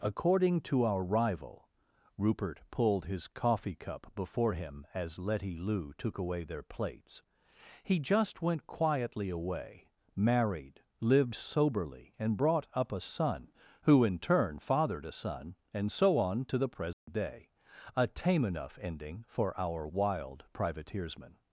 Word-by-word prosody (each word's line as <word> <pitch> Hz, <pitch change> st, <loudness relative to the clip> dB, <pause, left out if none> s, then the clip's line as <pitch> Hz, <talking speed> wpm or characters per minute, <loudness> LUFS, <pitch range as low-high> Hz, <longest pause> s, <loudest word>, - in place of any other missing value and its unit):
"According 175 Hz, -, +4 dB
to 130 Hz, -4 st, +2 dB
our 100 Hz, -5 st, +2 dB
rival," 105 Hz, 0 st, -1 dB, 0.5 s
Rupert 100 Hz, -6 st, 0 dB
pulled 105 Hz, -6 st, +2 dB
his 95 Hz, -4 st, -5 dB
coffee 110 Hz, -6 st, 0 dB
cup -, -, -10 dB
before 110 Hz, +4 st, 0 dB
him 75 Hz, -5 st, -9 dB
as 85 Hz, -2 st, -5 dB
Letty 100 Hz, -1 st, -2 dB
Lou 90 Hz, -4 st, -3 dB
took 110 Hz, +8 st, -5 dB
away 90 Hz, -2 st, -3 dB
their 80 Hz, -, -8 dB
plates, -, -, -7 dB, 0.6 s
"he 190 Hz, -3 st, +2 dB
just 200 Hz, +9 st, +2 dB
went 170 Hz, -2 st, 0 dB
quietly 125 Hz, -10 st, 0 dB
away, 90 Hz, +1 st, -6 dB, 0.2 s
married, 100 Hz, -, +2 dB, 0.2 s
lived 125 Hz, 0 st, +5 dB
soberly, 105 Hz, -, -1 dB
and 110 Hz, -1 st, 0 dB
brought 155 Hz, +1 st, +4 dB
up 130 Hz, 0 st, 0 dB
a 95 Hz, -3 st, -3 dB
son, -, -, -2 dB, 0.3 s
who 140 Hz, -5 st, +9 dB
in 95 Hz, -6 st, +2 dB
turn -, -, +3 dB
fathered -, -, +1 dB
a -, -, -8 dB
son, 80 Hz, +6 st, -6 dB, 0.2 s
and 105 Hz, 0 st, -2 dB
so 195 Hz, +6 st, +5 dB
on 105 Hz, +8 st, +1 dB
to 130 Hz, -, 0 dB
the 135 Hz, 0 st, +1 dB
present 85 Hz, -6 st, -8 dB
day. -, -, -5 dB, 0.4 s
A 125 Hz, -1 st, +4 dB
tame 170 Hz, -3 st, +2 dB
enough 90 Hz, -7 st, -5 dB
ending 80 Hz, +4 st, -8 dB
for -, -, -1 dB
our 85 Hz, -4 st, -2 dB
wild 90 Hz, -5 st, -2 dB
privateersman." 80 Hz, 0 st, -5 dB
105 Hz, 145 wpm, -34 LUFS, 90-125 Hz, 0.6 s, who